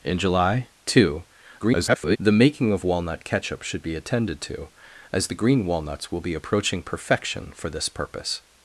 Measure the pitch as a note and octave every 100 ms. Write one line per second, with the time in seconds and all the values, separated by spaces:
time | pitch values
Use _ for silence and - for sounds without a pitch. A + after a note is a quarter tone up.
0 | C#2+ F2 F#2 F2+ F2+ A#2 B2 _ - C3+
1 | F2+ D2+ - _ - - G#2+ G#2 - -
2 | - G2+ G2 G#2 C3+ D3 A#2 G2 F#2 F2
3 | E2+ D#2+ - G#2 - D#2 - F2+ E2 D#2+
4 | - A#2+ G#2+ D2+ - - C#2+ _ - -
5 | - - - F2+ A2 C3+ F2+ E2+ D2+ C#2+
6 | - E2+ F2+ D#2 - G#2 - F#2 - E2+
7 | - C#3 - G#2 D#2+ - E2 D2+ - -
8 | D2 - - - _ _